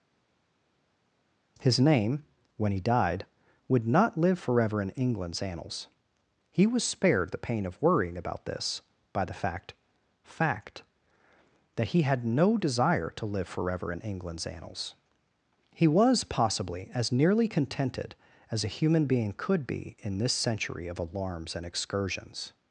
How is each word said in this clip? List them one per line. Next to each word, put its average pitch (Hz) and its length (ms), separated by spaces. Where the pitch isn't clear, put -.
His 123 200
name, 135 440
when 104 140
he 98 80
died, 101 460
would 117 200
not 170 300
live 180 220
forever 110 420
in 98 100
England's 101 500
annals; 92 460
he 196 160
was 240 160
spared 98 480
the - 140
pain 107 200
of 87 160
worrying 127 340
about 87 300
this - 380
by 95 140
the 87 80
fact 87 400
fact - 600
that 107 120
he 170 160
had 131 200
no 165 340
desire 135 520
to - 160
live 101 220
forever 90 440
in 87 120
England's 87 440
annals. 85 500
He 165 140
was 214 380
possibly 95 680
as 120 200
nearly 190 340
contented - 680
as 107 140
a 104 120
human 156 300
being 120 320
could 180 320
be 95 320
in 98 180
this 120 160
century 90 540
of 87 100
alarms 87 560
and 87 120
excursions. - 880